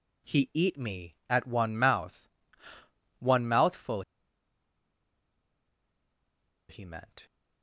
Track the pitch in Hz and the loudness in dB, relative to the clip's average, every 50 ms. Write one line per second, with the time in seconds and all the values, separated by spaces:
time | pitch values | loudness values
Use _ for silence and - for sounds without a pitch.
0 | _ _ _ _ _ - - 147 131 _ _ 151 175 190 - 143 123 110 98 92 | _ _ _ _ _ 0 0 0 0 _ _ 0 0 0 0 -4 -8 -8 -8 -8
1 | 87 85 _ _ _ - 123 123 - 127 120 120 113 110 110 110 123 135 123 92 | -12 -14 _ _ _ 0 0 0 0 0 0 0 0 0 0 2 2 2 2 2
2 | - - - - _ _ _ _ _ _ - _ - - - - - _ _ _ | -4 -8 -14 -20 _ _ _ _ _ _ -20 _ -20 -20 -20 -20 -20 _ _ _
3 | _ _ _ _ 127 123 127 123 120 117 117 120 147 180 - - - - 117 101 | _ _ _ _ 2 2 2 2 2 2 4 4 4 4 2 -4 -8 -6 -6 -6
4 | 98 _ _ _ _ _ _ _ _ _ _ _ _ _ _ _ _ _ _ _ | -6 _ _ _ _ _ _ _ _ _ _ _ _ _ _ _ _ _ _ _
5 | _ _ _ _ _ _ _ _ _ _ _ _ _ _ _ _ _ _ _ _ | _ _ _ _ _ _ _ _ _ _ _ _ _ _ _ _ _ _ _ _
6 | _ _ _ _ _ _ _ _ _ _ _ _ _ - - - 92 87 82 80 | _ _ _ _ _ _ _ _ _ _ _ _ _ -20 -20 -18 -16 -14 -14 -14
7 | - _ _ - - _ _ _ _ _ _ _ | -14 _ _ -20 -20 _ _ _ _ _ _ _